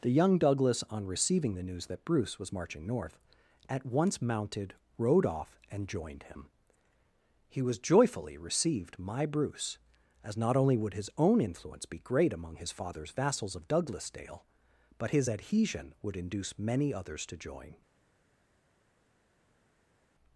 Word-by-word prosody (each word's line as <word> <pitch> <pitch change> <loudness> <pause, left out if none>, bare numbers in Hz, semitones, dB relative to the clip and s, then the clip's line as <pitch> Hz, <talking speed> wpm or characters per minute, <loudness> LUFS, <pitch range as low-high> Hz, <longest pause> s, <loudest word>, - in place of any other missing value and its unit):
The 120 - 0
young 175 +8 +6
Douglas, 135 -6 +5
on 105 -2 -6
receiving 115 - +2
the 90 - -8
news 90 -1 -7
that 90 +1 -11
Bruce - - +1
was - - -8
marching 75 +6 -8
north, 120 -1 -5 0.5
at 135 0 -4
once 155 - +2
mounted, 105 -4 -3 0.2
rode - - +5
off, - - -7
and 100 -1 -7
joined 80 -6 -9
him. - - -18 1.0
He 135 - -5
was 125 -2 0
joyfully 75 - +5
received 85 - 0
my 120 +12 -3
Bruce, 150 -2 -2 0.5
as 105 +1 -9
not 115 +3 +2
only 135 -2 +6
would 105 -4 -3
his 105 +2 -6
own 205 +9 +6
influence 85 - -6
be - - -12
great - - +3
among 80 -1 -10
his 85 +2 -6
father's 80 -4 -9
vassals 130 -9 -2
of 85 - -17
Douglasdale, 165 +2 -3 0.5
but - - -4
his 140 -5 +3
adhesion 200 - -1
would 100 -2 -6
induce 90 -1 -6
many 125 +7 0
others 90 -6 -7
to - - -12
join. - - -14
110 Hz, 145 wpm, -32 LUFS, 90-135 Hz, 1.0 s, young